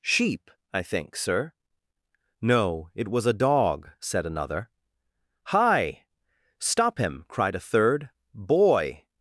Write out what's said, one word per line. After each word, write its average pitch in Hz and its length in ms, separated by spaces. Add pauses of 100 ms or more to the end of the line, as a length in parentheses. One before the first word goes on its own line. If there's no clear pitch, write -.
"Sheep, - 460 (240)
I 95 80
think, - 340
sir." 107 380 (880)
"No, 98 540
it 113 120
was 113 200
a 117 100
dog," 104 640
said 87 280
another. 80 420 (760)
"Hi! 190 600 (540)
Stop - 400
him!" 76 300
cried 98 260
a 90 60
third. 127 500 (240)
"Boy!" 110 720 (140)